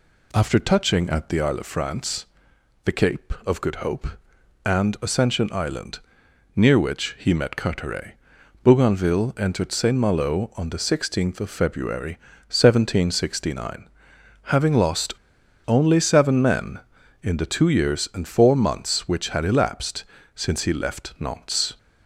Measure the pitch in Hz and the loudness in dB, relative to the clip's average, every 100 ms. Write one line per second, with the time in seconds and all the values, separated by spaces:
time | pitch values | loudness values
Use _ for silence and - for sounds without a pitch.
0 | _ _ _ 110 107 113 - 196 - 90 | _ _ _ -2 2 0 2 0 2 0
1 | 87 78 - 80 73 67 - - 69 73 | 0 -2 -2 -2 -2 -4 -6 -6 -6 -6
2 | - - - _ _ _ _ _ - - | -8 -10 -12 _ _ _ _ _ -6 0
3 | 92 - _ - - 90 82 - 76 - | 0 0 _ -8 -4 -4 -4 -6 -6 -6
4 | - - _ _ _ _ 104 92 104 104 | -8 -12 _ _ _ _ -2 0 0 -2
5 | - - 123 - 110 98 76 65 50 - | -4 0 0 0 -2 -2 -6 -8 -12 -16
6 | _ _ _ _ _ - 120 135 69 69 | _ _ _ _ _ 4 6 6 2 -4
7 | - - - 82 69 - - - 71 50 | -8 -4 0 0 -2 -6 -6 -6 -8 -10
8 | - - _ - - _ 123 127 120 95 | -12 -20 _ -20 -20 _ 6 6 6 2
9 | 87 87 117 - 98 - 92 - 117 127 | 2 0 -2 -2 -2 -2 -6 -2 0 2
10 | 110 85 71 80 113 - 85 85 - 156 | 0 0 0 -2 -4 -6 -8 -6 -2 -2
11 | - - 90 - 101 - 85 69 60 62 | -2 -2 -4 -4 -10 -2 -2 -2 -6 -6
12 | 71 85 - - _ - 123 117 110 101 | -8 -12 -18 -20 _ 6 6 6 2 2
13 | 90 - 90 - 82 65 58 - - _ | 0 0 -4 -4 -6 -6 -10 -12 -20 _
14 | - - - - - 139 156 139 85 - | -20 -20 -20 -20 -2 0 2 2 2 -2
15 | - - _ _ _ _ - 117 160 160 | -8 -10 _ _ _ _ 0 2 4 4
16 | - 156 143 131 131 67 50 - _ _ | 6 4 6 2 2 0 -4 -14 _ _
17 | _ _ - 80 80 - 156 127 73 73 | _ _ -4 -2 -2 0 2 2 0 -2
18 | - 95 80 - 120 139 92 55 - - | -6 -8 -4 6 6 6 0 -2 -4 -6
19 | - 85 - 80 85 131 58 - - - | -2 -4 -2 -2 0 0 0 -4 -10 -10
20 | - - _ - - 80 - 76 64 - | -16 -20 _ -8 -4 -2 -2 -2 -4 -8
21 | - - 69 60 - - - - _ _ | -16 -10 -10 -10 -8 -6 -6 -8 _ _